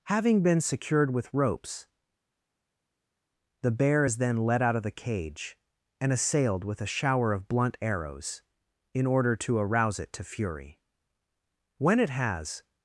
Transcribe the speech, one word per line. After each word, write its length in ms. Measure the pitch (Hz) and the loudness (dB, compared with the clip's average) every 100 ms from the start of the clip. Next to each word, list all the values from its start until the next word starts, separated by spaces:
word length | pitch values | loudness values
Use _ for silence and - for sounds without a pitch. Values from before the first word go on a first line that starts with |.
Having 380 | - 214 226 220 | -2 0 4 4
been 180 | 180 165 | 6 4
secured 520 | - 131 - 151 143 | 2 -4 0 2 2
with 200 | 123 - | 0 -2
ropes, 540 | 135 135 82 - - - _ _ _ _ _ _ _ _ _ _ _ _ _ _ _ _ _ | 0 0 0 -8 -14 -16 _ _ _ _ _ _ _ _ _ _ _ _ _ _ _ _ _
the 120 | 127 | -2
bear 320 | 117 139 147 | 2 2 4
is 160 | 139 113 | 2 0
then 260 | 123 117 | 0 0
let 180 | 113 120 | 2 2
out 140 | 123 113 | 2 0
of 60 | |
the 100 | 107 | -4
cage 680 | - 123 104 80 76 - - _ _ _ _ | -8 -6 -4 -6 -10 -16 -16 _ _ _ _
and 120 | 135 | -2
assailed 520 | 127 - 156 127 92 | 0 0 2 2 0
with 180 | 98 104 | -4 -6
a 40 | 101 | -6
shower 460 | - 143 131 117 | -2 0 2 2
of 160 | 101 98 | -2 -2
blunt 300 | 120 123 - | 0 0 -2
arrows 640 | 110 95 76 69 - - _ _ _ _ _ | -4 -4 -6 -10 -12 -14 _ _ _ _ _
in 120 | 131 131 | -2 2
order 300 | 131 120 113 | 2 2 0
to 220 | - 113 | 0 0
arouse 400 | 101 117 110 95 | 2 2 2 -2
it 140 | 82 | -8
to 120 | - | -10
fury. 560 | 101 - 101 76 69 - _ _ _ _ _ _ _ _ _ _ | -12 -6 -4 -6 -12 -20 _ _ _ _ _ _ _ _ _ _
When 220 | 139 233 | 2 4
it 100 | 233 | 2
has 520 | 127 120 85 78 - _ _ | 0 -2 -2 -6 -12 _ _